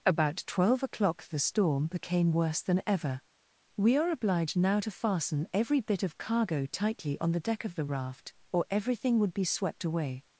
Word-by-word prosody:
About 160 -2 +2
twelve 210 +8 +3
o'clock 200 -8 -1
the 155 - -5
storm 150 -2 +2
became 175 0 0
worse 160 -1 +1
than 185 0 +2
ever. 150 -10 -1 0.6
We 225 +6 +5
are 320 +4 +2
obliged 185 - 0
now 190 +3 +4
to 210 +1 -2
fasten 170 -7 -1
every 235 +8 +2
bit 205 -4 -1
of 175 -5 -3
cargo 210 -12 0
tightly 180 -4 -3
on 165 0 +1
the 170 -1 -1
deck 225 +6 -3
of 190 -5 -6
the 155 -3 -2
raft, 130 -2 -6 0.2
or 175 -1 +2
everything 235 +3 +1
would 205 -4 +2
be 195 +2 -1
swept 180 -1 -1
away. 150 -5 -3
180 Hz, 185 wpm, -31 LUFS, 160-210 Hz, 0.6 s, We